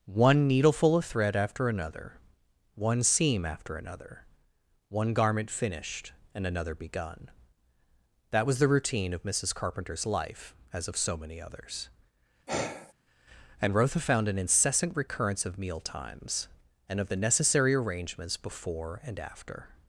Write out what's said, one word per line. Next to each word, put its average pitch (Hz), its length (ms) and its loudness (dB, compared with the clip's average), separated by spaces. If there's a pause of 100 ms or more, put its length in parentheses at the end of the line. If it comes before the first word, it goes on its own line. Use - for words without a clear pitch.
One 131 420 6
needleful 151 500 6
of 170 80 2
thread 104 320 0
after 104 340 0
another, 92 500 -6 (580)
one 117 260 2
seam 120 420 2
after 78 300 -8
another, - 520 -14 (640)
one 107 220 0
garment 107 380 2
finished - 640 -6 (200)
and 95 140 -4
another 82 300 -4
begun; 82 560 -10 (960)
that 110 160 2
was 127 140 0
the 143 80 6
routine 107 480 2
of 85 100 -8
Missus 95 300 -4
Carpenter's 87 500 -6
life, - 500 -4 (160)
as - 160 -6
of - 100 -6
so 87 200 -2
many 80 240 -10
others; - 480 -12 (1700)
and 101 120 0
Rotha 127 260 2
found 110 280 2
an 98 100 -2
incessant 139 600 0
recurrence 107 480 -2
of 95 120 -6
meal 90 220 -6
times, - 680 -8 (420)
and 101 100 -2
of 98 80 -2
the 98 80 -2
necessary 131 580 4
arrangements 90 640 -4
before 85 680 -8
and 113 160 -8
after. - 520 -12 (200)